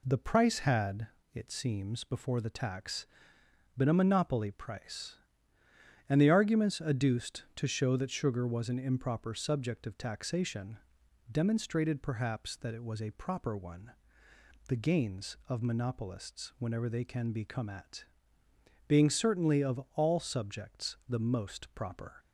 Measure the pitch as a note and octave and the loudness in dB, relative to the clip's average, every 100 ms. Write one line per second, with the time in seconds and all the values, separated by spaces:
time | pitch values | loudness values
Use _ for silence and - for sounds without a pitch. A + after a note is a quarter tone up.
0 | C3 C3 - A3+ F3+ - - A#2 G2+ G2+ | 0 -2 4 4 4 4 2 2 2 -4
1 | A2+ _ _ A#2 - - B2+ G2+ G2 A#2 | -10 _ _ -14 -10 -4 -2 -2 -4 -6
2 | - B2 - B2 A2 - A2+ F#2 - - | -6 -6 -2 -2 -4 -6 -6 -6 -8 -10
3 | - _ - _ _ _ _ - C3 F3 | -10 _ -20 _ _ _ _ 2 4 6
4 | F#3+ G3 F3 B2 G#2 - - G#2 - - | 6 4 2 0 -2 -6 -12 -12 -12 -14
5 | - - _ _ _ _ _ _ - - | -14 -18 _ _ _ _ _ _ -20 -20
6 | - C#3+ C#3+ F3+ G#3+ A3 G#3 - D#3+ C3 | 2 6 8 8 6 4 2 0 0 2
7 | C#3 A#2+ - - - - C3+ - C3 B2+ | 4 2 -2 -14 -16 -6 -4 0 2 2
8 | C3 - D3 A#2+ B2 A#2 A2+ B2 C3 B2+ | -2 0 0 0 0 -2 -2 -4 0 0
9 | C3+ A2+ A2+ A2 - D3+ B2 A2+ A#2 - | 0 -4 -6 -6 -2 -2 -2 -6 -10 -8
10 | A#2+ G#2+ - E3+ F3+ G#2+ G2 A2 _ _ | -8 -6 -4 -2 -2 -6 -10 -14 _ _
11 | _ _ - B2+ F#3 A3 - E3 D#3 D3 | _ _ -4 0 2 2 0 0 0 0
12 | - A2+ B2 A2 - - A#2+ A2+ A#2 G#2+ | -4 -2 -2 -4 -8 -8 -8 -8 -8 -6
13 | A2 - - F#3 - G#2 F2+ F2 A2+ - | -6 -8 -6 -4 -4 -6 -8 -14 -16 -20
14 | _ _ - - - - - B2 B2+ F3 | _ _ -20 -20 -20 -20 -4 -2 2 2
15 | A2+ F#2+ - - - B2 A#2+ A#2 A#2+ - | 0 -4 -12 -14 -6 -2 0 0 -2 -4
16 | G2+ F#2 - - - _ A#2 A#2 A#2+ A#2 | -10 -10 -14 -14 -16 _ -4 -2 -2 -2
17 | B2 B2 A#2 A2 G#2 - G#2+ G2 - - | -4 -4 -2 -4 -6 -6 -6 -8 -14 -18
18 | - _ _ _ _ _ _ _ _ D3 | -18 _ _ _ _ _ _ _ _ 6
19 | D3 - A3+ F#3 D#3+ C#3+ C3+ B2 - - | 6 4 0 2 4 4 2 -2 -4 0
20 | D#3 E3+ - B2+ G2+ G#2 G2 - - - | 2 2 0 -4 -4 -10 -14 -10 -10 -10
21 | - A#2+ A2+ B2 G2 - - - G2 F2+ | -4 -2 0 0 -2 -10 -16 -8 -8 -8
22 | - - _ | -14 -16 _